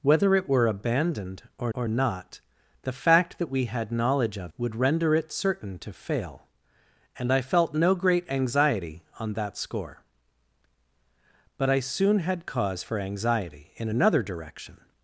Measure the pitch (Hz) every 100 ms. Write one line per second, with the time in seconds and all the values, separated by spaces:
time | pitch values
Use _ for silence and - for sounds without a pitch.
0 | 135 156 196 190 185 131 117 101 117 123
1 | 170 127 92 95 - - 120 120 117 113
2 | 131 92 - - _ _ _ _ - 127
3 | - 165 175 - 151 135 123 120 107 117
4 | 120 139 113 95 87 - 117 110 131 160
5 | 160 156 160 - 196 - 101 92 - -
6 | - 143 85 67 _ _ _ _ _ _
7 | _ - 123 131 127 180 170 151 170 185
8 | 180 175 - 135 127 131 147 107 85 80
9 | _ - 110 107 104 - - 110 80 82
10 | _ _ _ _ _ _ _ _ _ _
11 | _ _ _ _ _ - 135 135 131 -
12 | 196 208 165 180 - 127 101 92 - 110
13 | 98 101 113 117 87 71 71 - 113 113
14 | 190 165 101 87 78 - - - _ _